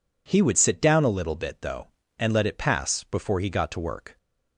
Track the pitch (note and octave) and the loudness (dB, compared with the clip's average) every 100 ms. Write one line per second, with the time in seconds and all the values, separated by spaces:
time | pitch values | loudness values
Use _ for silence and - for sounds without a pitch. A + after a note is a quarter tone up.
0 | _ _ - F#3+ D#3+ F#2 - - D3+ D#3+ | _ _ 0 2 4 4 2 2 4 4
1 | C#3 F#2+ E2 D#2 D2+ - D2 B1+ - _ | 2 0 -4 -4 -6 -8 -8 -8 -12 _
2 | _ - A2+ A2 G#2 - D3 E2 C2+ - | _ -4 0 2 0 -2 -2 -2 -2 -6
3 | - F#2+ - F#2+ G2 F#2 E2 - E2 G1+ | -4 -6 -2 -2 -2 -2 -4 -4 -6 -8
4 | - _ _ _ _ | -14 _ _ _ _